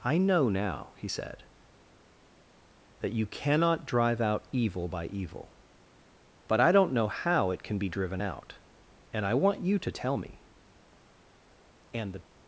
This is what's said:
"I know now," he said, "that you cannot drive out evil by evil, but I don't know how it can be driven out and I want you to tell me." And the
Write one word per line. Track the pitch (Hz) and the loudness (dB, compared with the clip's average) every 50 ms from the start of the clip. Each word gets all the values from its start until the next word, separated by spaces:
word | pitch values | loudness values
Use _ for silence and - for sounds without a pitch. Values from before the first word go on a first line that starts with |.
| - | 0
"I | 123 143 | 2 2
know | 175 190 196 190 170 139 113 | 4 4 4 4 4 4 4
now," | 95 95 104 98 76 - - - - | 2 2 0 0 -2 -4 -8 -14 -12
he | - - | -8 -8
said, | 98 - - - - - - - - - - - - - - - - - - - - - - - - - - - - - - - - - - - - - - | -6 -6 -6 -6 -8 -12 -14 -18 -20 -20 -20 -20 -20 -20 -20 -20 -20 -20 -20 -20 -20 -20 -20 -20 -20 -20 -20 -20 -20 -20 -20 -20 -20 -20 -20 -20 -20 -12 -6
"that | - 101 | -6 -4
you | 107 110 110 | -2 -2 -2
cannot | 101 - - - 143 147 156 170 170 165 156 151 | -2 -4 -4 0 0 2 2 4 2 0 0 -4
drive | 123 123 120 117 117 117 117 | -2 0 2 2 2 2 2
out | 117 107 107 - - - | 0 0 0 -2 -4 -4
evil | - 127 120 107 90 92 87 85 | -2 0 0 0 -2 -2 -4 -4
by | 87 85 82 | -4 -6 -6
evil, | - 101 101 92 78 - - - - - - - - - - - - - - - - - - - - - - - | -6 -6 -6 -6 -6 -8 -14 -14 -16 -20 -20 -20 -20 -20 -20 -20 -20 -20 -20 -20 -20 -20 -20 -20 -20 -20 -20 -2
but | - 110 113 | 0 4 4
I | 123 160 | 6 6
don't | 185 202 190 - | 6 6 6 6
know | 131 120 110 101 | 2 2 2 0
how | - - - 170 175 156 104 92 | -2 -2 -2 0 2 2 2 2
it | 92 - | 0 -2
can | - - 107 | -4 -4 -2
be | 98 101 95 | -2 -2 -2
driven | - 98 95 87 92 92 | -2 -2 -2 -2 -2 -2
out | 101 95 73 - - - - - - - - - - - - - - - - | -2 -4 -4 -8 -12 -16 -20 -20 -20 -20 -20 -20 -20 -20 -20 -20 -16 -6 -4
and | 110 104 | -2 0
I | 98 107 | 0 2
want | 135 175 196 202 - | 2 2 2 0 0
you | 170 180 208 196 | 0 0 0 0
to | - 117 | -2 -4
tell | - - - 127 139 110 | -6 -4 -4 -2 -2 -2
me." | - - - - - - - - _ - - - - - - - - - - - - - - - _ - - - - - - - - - - | -4 -8 -14 -20 -20 -20 -20 -20 _ -20 -20 -20 -20 -20 -20 -20 -20 -20 -20 -20 -20 -20 -20 -20 _ -20 -20 -20 -20 -20 -20 -20 -20 -8 -6
And | 117 110 98 | -6 -6 -6
the | 90 95 - - - - - | -8 -10 -14 -16 -20 -20 -20